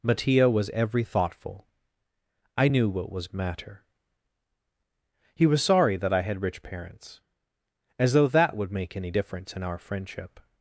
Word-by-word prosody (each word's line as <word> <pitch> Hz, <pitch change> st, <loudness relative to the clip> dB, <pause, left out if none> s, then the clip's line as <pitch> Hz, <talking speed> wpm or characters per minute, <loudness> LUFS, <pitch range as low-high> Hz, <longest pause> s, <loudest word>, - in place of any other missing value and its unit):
Mattia 130 Hz, +2 st, +4 dB
was 105 Hz, -4 st, 0 dB
every 115 Hz, +1 st, -1 dB
thoughtful. -, -, -4 dB, 0.9 s
I 130 Hz, +2 st, +5 dB
knew 130 Hz, -6 st, +3 dB
what 95 Hz, +1 st, -6 dB
was 90 Hz, 0 st, -9 dB
matter. 95 Hz, +2 st, -8 dB, 1.5 s
He 165 Hz, -, +4 dB
was 150 Hz, -2 st, +3 dB
sorry 180 Hz, -, +4 dB
that 95 Hz, +1 st, -2 dB
I 95 Hz, -, +3 dB
had 100 Hz, 0 st, -6 dB
rich 95 Hz, -2 st, -5 dB
parents. 90 Hz, -2 st, -14 dB, 0.8 s
As 125 Hz, +1 st, +2 dB
though 145 Hz, -1 st, +6 dB
that 160 Hz, -1 st, +4 dB
would 100 Hz, -2 st, -5 dB
make 95 Hz, -1 st, -7 dB
any 90 Hz, -2 st, -7 dB
difference 95 Hz, -1 st, -5 dB
in 95 Hz, -, -8 dB
our 90 Hz, -1 st, -6 dB
friendship! 95 Hz, -1 st, -10 dB
100 Hz, 155 wpm, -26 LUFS, 95-125 Hz, 1.5 s, though